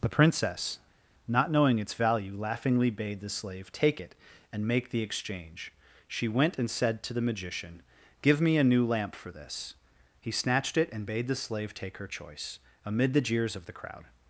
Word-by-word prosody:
The 115 - +1
Princess, 155 +5 +3 0.5
not 125 +6 +3
knowing 145 -7 +5
its 105 - -5
value, 110 -4 +1
laughingly 120 +4 +1
bade 105 -2 -6
the 100 - -8
slave 95 -3 -7
take 150 0 +2
it - - -13 0.4
and 105 0 -3
make 125 +1 +1
the 115 -2 -1
exchange. 90 -5 -7 0.4
She 120 - -2
went 135 - +2
and 120 -3 -1
said 115 -1 0
to - - -5
the 120 - -1
magician: 90 -6 -4 0.4
"Give 150 +2 +6
me 160 -1 +5
a 145 - +5
new 125 -2 +6
lamp 110 -4 -1
for - - -12
this." - - -9 0.4
He 115 - -7
snatched 135 +6 +1
it 160 +1 +4
and 110 -2 -7
bade 110 +4 -3
the 135 - 0
slave 105 -5 -5
take 95 0 -9
her 100 - -9
choice, - - -8 0.3
amid 125 +6 +1
the 145 - +6
jeers 115 -3 0
of 90 -4 -12
the - - -13
crowd. - - -12
115 Hz, 195 wpm, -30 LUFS, 105-125 Hz, 0.5 s, Give